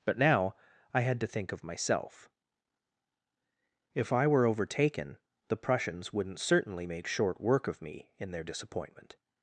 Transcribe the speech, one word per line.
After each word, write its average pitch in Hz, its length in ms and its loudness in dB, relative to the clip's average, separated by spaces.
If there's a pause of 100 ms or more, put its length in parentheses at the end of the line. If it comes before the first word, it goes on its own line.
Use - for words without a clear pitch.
But 101 120 0
now 113 380 4 (380)
I 127 80 2
had 123 200 0
to 113 60 -2
think 101 240 -6
of 92 120 -10
myself. - 680 -4 (1600)
If 123 200 -2
I 131 140 4
were 139 180 6
overtaken 107 720 0 (340)
the 110 60 0
Prussians 92 560 -2
wouldn't 95 260 -4
certainly 92 480 0
make 85 220 -8
short 95 340 0
work 120 260 2
of - 140 -6
me - 380 -12
in 98 120 -8
their 85 120 -6
disappointment. - 760 -10 (260)